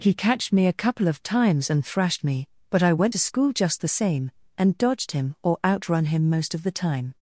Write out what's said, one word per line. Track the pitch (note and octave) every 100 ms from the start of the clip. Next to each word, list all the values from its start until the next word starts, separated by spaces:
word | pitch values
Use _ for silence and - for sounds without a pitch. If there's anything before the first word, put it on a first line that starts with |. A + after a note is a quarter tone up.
He | G3+
catched | F#3 G#3 B3 -
me | F#3+
a | F#3
couple | - A#3 - F3
of | D3
times | - A#3 A3+ D3 C3
and | D3
thrashed | - - F3+ -
me, | D3 C3 C#3 _ _
but | F#3+
I | F3+
went | D#3+ G#3+
to | G3+
school | - B3+ C#4
just | B3+ F3+ -
the | D#3+
same, | - G#3 C#3+ C3 - - -
and | F#3+ F#3
dodged | A#3+ C4 -
him | C#3+ C3+ D3
or | F3 E3
outrun | F#3 G3 - E3 D#3
him | D#3+ D#3+
most | D#3+ D#3
of | D#3+
the | F#3
time. | - F3 C3+ B2+ - _